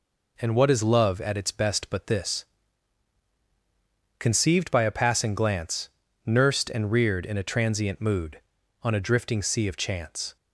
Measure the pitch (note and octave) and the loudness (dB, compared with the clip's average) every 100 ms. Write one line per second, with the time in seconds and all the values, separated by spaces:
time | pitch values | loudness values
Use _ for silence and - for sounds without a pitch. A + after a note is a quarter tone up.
0 | _ _ _ - A#2 A2+ C#3 B2 G#2+ A#2 | _ _ _ -6 0 4 4 4 4 4
1 | G#2+ F#2 G#2 G2+ F#2+ - G#2+ - - G2 | 4 0 -4 -4 -6 -2 -2 -2 -4 -6
2 | - G#2 - - - _ _ _ _ _ | -2 -2 -2 -8 -10 _ _ _ _ _
3 | _ _ _ _ _ _ _ _ _ _ | _ _ _ _ _ _ _ _ _ _
4 | _ _ A#2+ G#2+ D#3+ F3+ E3+ B2 A2 - | _ _ 0 2 4 2 2 2 2 2
5 | A#2+ A#2 A2 G#2 A2 F#2+ E2 - - _ | 0 2 -2 0 0 0 -4 -8 -10 _
6 | _ _ - A#2 C#3 C3+ - A#2+ G#2 A#2 | _ _ 0 2 2 0 -4 -4 0 2
7 | A2+ F#2 E2+ G2+ F#2+ A#2+ A2+ G#2+ G2+ F2+ | 2 0 -4 -6 -2 -2 0 0 -2 -2
8 | G#2+ G2 D#2+ - _ _ _ _ A#2+ G#2+ | -2 -2 -4 -12 _ _ _ _ -2 -2
9 | F#2+ A#2+ - A2 - - G2+ - - F#2 | 0 0 0 -4 -2 -2 -2 -4 -6 -6
10 | D#2+ - - - _ | -8 -10 -12 -12 _